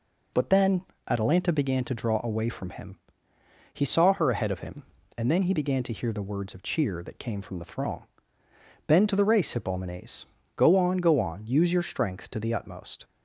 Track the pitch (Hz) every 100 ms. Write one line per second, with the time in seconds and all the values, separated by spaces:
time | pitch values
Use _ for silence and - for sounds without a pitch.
0 | _ _ _ - 127 196 196 185 - _
1 | - 120 110 175 180 151 135 131 123 120
2 | 117 110 120 107 113 - 90 - 92 92
3 | _ _ _ _ _ _ _ - 139 -
4 | 180 190 147 107 107 95 85 143 - _
5 | _ - 117 175 180 170 143 135 127 110
6 | 120 107 98 101 98 - - - 127 87
7 | 87 - - 104 98 90 87 - 135 90
8 | - _ _ _ _ _ - _ - 160
9 | 208 196 202 196 - 113 98 92 90 90
10 | - - - _ _ - 135 185 180 185
11 | 170 143 90 85 107 135 170 175 170 -
12 | 104 92 - 110 113 110 - 92 - -
13 | - _